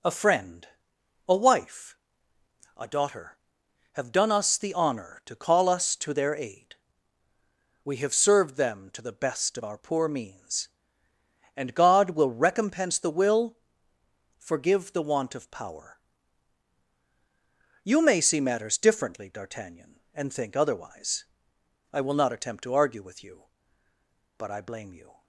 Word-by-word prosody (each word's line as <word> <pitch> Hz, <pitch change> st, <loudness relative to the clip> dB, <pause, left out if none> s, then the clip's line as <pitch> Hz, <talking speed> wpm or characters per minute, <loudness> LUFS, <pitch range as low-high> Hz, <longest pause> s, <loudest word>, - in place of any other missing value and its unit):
A -, -, +2 dB
friend, 85 Hz, -2 st, 0 dB, 0.6 s
a 185 Hz, -, +5 dB
wife, 255 Hz, +6 st, +2 dB, 0.8 s
a -, -, -11 dB
daughter, 145 Hz, 0 st, -5 dB, 0.6 s
have 120 Hz, -, -9 dB
done 210 Hz, +3 st, +4 dB
us 205 Hz, 0 st, +4 dB
the 205 Hz, -2 st, -6 dB
honor 130 Hz, -, -2 dB
to -, -, -15 dB
call 180 Hz, +2 st, +3 dB
us 180 Hz, 0 st, +2 dB
to 150 Hz, -3 st, -6 dB
their 145 Hz, +1 st, -1 dB
aid. 100 Hz, -3 st, -13 dB, 1.1 s
We 140 Hz, -1 st, -6 dB
have 145 Hz, +2 st, -3 dB
served 195 Hz, -9 st, +5 dB
them 100 Hz, -5 st, -3 dB
to -, -, -13 dB
the -, -, -11 dB
best -, -, -3 dB
of -, -, -10 dB
our 105 Hz, 0 st, -10 dB
poor 160 Hz, +6 st, -2 dB
means, 100 Hz, -10 st, -6 dB, 0.9 s
and 130 Hz, -2 st, -7 dB
God 185 Hz, +3 st, +6 dB
will 155 Hz, -6 st, +1 dB
recompense 180 Hz, -, 0 dB
the 170 Hz, -, -3 dB
will, 215 Hz, +7 st, +1 dB, 0.8 s
forgive 185 Hz, +4 st, -1 dB
the 175 Hz, -5 st, -3 dB
want 140 Hz, -3 st, -2 dB
of -, -, -15 dB
power. -, -, -14 dB, 1.9 s
You 285 Hz, +10 st, +3 dB
may 285 Hz, -, +5 dB
see 155 Hz, -1 st, +4 dB
matters 115 Hz, -5 st, -1 dB
differently, 215 Hz, -, +1 dB
D'Artagnan, 95 Hz, -3 st, -15 dB
and 145 Hz, -4 st, -7 dB
think -, -, -7 dB
otherwise. -, -, -2 dB, 0.7 s
I 140 Hz, -, -1 dB
will 140 Hz, +1 st, -3 dB
not 145 Hz, -4 st, +2 dB
attempt 120 Hz, -1 st, -10 dB
to 125 Hz, -, -7 dB
argue 135 Hz, -7 st, +1 dB
with 90 Hz, -1 st, -19 dB
you, -, -, -22 dB, 0.9 s
but -, -, -10 dB
I 100 Hz, -, -8 dB
blame 105 Hz, -3 st, -14 dB
you." 85 Hz, -, -25 dB
145 Hz, 140 wpm, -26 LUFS, 115-185 Hz, 1.9 s, God